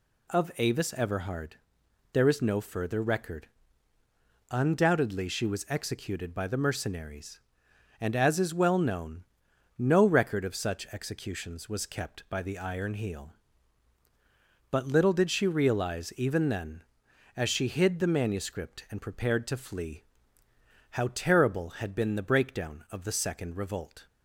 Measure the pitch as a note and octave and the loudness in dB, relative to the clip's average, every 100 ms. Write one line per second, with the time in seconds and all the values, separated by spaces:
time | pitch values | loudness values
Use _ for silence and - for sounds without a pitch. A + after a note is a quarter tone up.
0 | _ _ _ F3 E3 - A#2 A#2+ E3+ - | _ _ _ 0 0 0 2 2 -2 -2
1 | A2 G2+ F2+ E2+ D#2 - _ _ _ _ | 0 0 -2 -6 -8 -14 _ _ _ _
2 | _ C3 C3 C#3+ A#2 G2+ - F#2 F2 G#2+ | _ 4 4 4 2 0 -2 -6 -4 -2
3 | A2+ A2 - D#2+ - _ _ _ _ _ | 0 0 -2 -12 -14 _ _ _ _ _
4 | _ _ _ _ _ B2 D3 D3+ E3 E3+ | _ _ _ _ _ 0 0 4 4 4
5 | B2 F#2+ F#2 - A2 G2+ - D3 - - | 0 -2 -4 -2 -2 -2 -4 -6 -4 -8
6 | - F#2 F2 F2 F#2+ B2+ C#3+ C3 - F2 | -6 -6 -6 -4 -2 0 0 0 -4 -6
7 | D#2 D2 - - _ _ _ _ _ _ | -10 -14 -16 -20 _ _ _ _ _ _
8 | A2 B2 C3+ D#3 F3+ E3+ F3 F#3 D3 F2+ | -2 4 2 4 -2 2 2 4 2 -2
9 | D#2+ E2 - _ _ _ _ - B2 F3 | -6 -12 -16 _ _ _ _ -4 4 6
10 | G#3+ D3+ A2 G2+ F#2 - A2 F#2+ - G#2 | 8 6 4 -2 -4 -4 -4 -4 -8 -12
11 | - G2 - F2 F2 E2 - G#2+ - - | -10 -10 -8 -8 -10 -12 -8 -8 -6 -8
12 | E2 - - F#2+ F#2 F#2+ F#2 F#2 G2+ G#2 | -10 -12 -8 -6 -6 -6 -6 -4 -4 -4
13 | G#2+ D2+ D2 _ _ _ _ _ _ _ | -6 -8 -12 _ _ _ _ _ _ _
14 | _ _ _ _ _ _ _ C3 C3+ D3+ | _ _ _ _ _ _ _ -2 2 4
15 | F#3+ F3 F3+ - G3 D#3 C3+ G#2+ F2+ E2+ | 4 4 0 2 2 4 4 4 0 -4
16 | E2+ - B2+ D#3+ D3+ G2 D#2 E2 _ _ | -8 -4 0 2 0 -2 -6 -12 _ _
17 | _ _ _ - A#2+ - B2+ D3 F#3 F3 | _ _ _ -4 -2 0 -2 2 2 4
18 | F3 D#3+ A#2 G2 - - E2 - - G2+ | 2 4 2 0 -4 -8 -10 -12 -12 -10
19 | - - A#2+ A#2 A#2 - - F#2 E2 D2+ | -10 -2 2 2 0 -8 -6 -8 -8 -10
20 | _ _ _ _ _ _ _ _ _ - | _ _ _ _ _ _ _ _ _ -4
21 | B2 - - F3+ B2+ F#2 E2+ - G#2 G2 | -2 -2 4 6 6 2 -8 -8 -6 -2
22 | A2 G#2 F#2+ C3 C3+ - E2 D2+ - G2 | 0 0 2 2 2 -4 -8 -10 -12 -10
23 | F#2+ - G2 E2 F2 E2+ G2 G2+ D#2 - | -6 -4 -4 -6 -8 -6 -6 -6 -8 -18
24 | - _ | -20 _